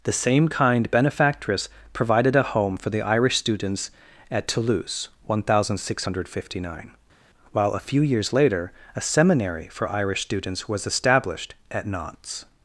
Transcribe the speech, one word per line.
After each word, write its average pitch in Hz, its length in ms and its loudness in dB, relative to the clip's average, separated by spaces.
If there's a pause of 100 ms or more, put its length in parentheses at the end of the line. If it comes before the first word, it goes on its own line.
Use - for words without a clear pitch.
The - 80 -2
same 143 380 2
kind 120 440 2
benefactress 139 760 0 (220)
provided 123 440 2
a 131 80 6
home 101 340 0
for 104 140 -6
the 107 100 -2
Irish 113 340 2
students 98 540 -2 (400)
at 110 180 -2
Toulouse - 640 -2 (160)
(one 107 160 -2
thousand 104 380 2
six - 240 -6
hundred 90 260 -4
fifty - 300 -10
nine), 87 340 -10 (600)
while 104 220 0
a 95 120 -6
few 139 160 0
years 123 300 0
later 104 400 2 (240)
a 110 60 -6
seminary 117 680 2
for - 220 -6
Irish 98 320 -2
students 92 480 -6
was 104 180 -4
established 123 680 0 (160)
at 104 160 -6
Nantes. - 600 -8 (200)